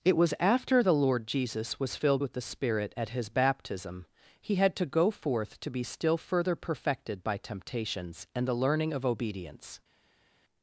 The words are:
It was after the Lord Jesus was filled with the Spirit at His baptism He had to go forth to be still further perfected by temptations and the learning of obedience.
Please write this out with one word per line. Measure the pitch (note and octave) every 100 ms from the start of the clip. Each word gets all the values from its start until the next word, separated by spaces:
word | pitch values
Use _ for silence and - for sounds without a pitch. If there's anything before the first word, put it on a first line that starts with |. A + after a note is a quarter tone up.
It | - D#3
was | E3+ -
after | F3 B3+ - B3+
the | G3
Lord | D3+ C3+ B2 A2+
Jesus | C#3 B2 A2+ A2+ -
was | C3
filled | - D3 C#3
with | C#3
the | B2
Spirit | - - B2+ G#2+ G#2 -
at | A2+
His | B2 G#2+
baptism | B2+ C3 C3+ - F#2+ F2+ F2+ F2 _ - _
He | - F#3+
had | G3
to | -
go | D#3+ E3 F#3
forth | - D3 A#2+ G#2+ -
to | D3
be | B2
still | A#2+ - D#3+ E3
further | - F3+ F3 E3+
perfected | - D3+ - C3+ - G2
by | A2 G#2
temptations | - G2+ - B2 A2 F#2+ F2 E2+ -
and | B2
the | B2+ A#2+
learning | C3 D#3 D#3+
of | C#3+
obedience. | B2+ A2+ A2+ F#2+ D#2+ - - - _ _ _ _ _ _ _ _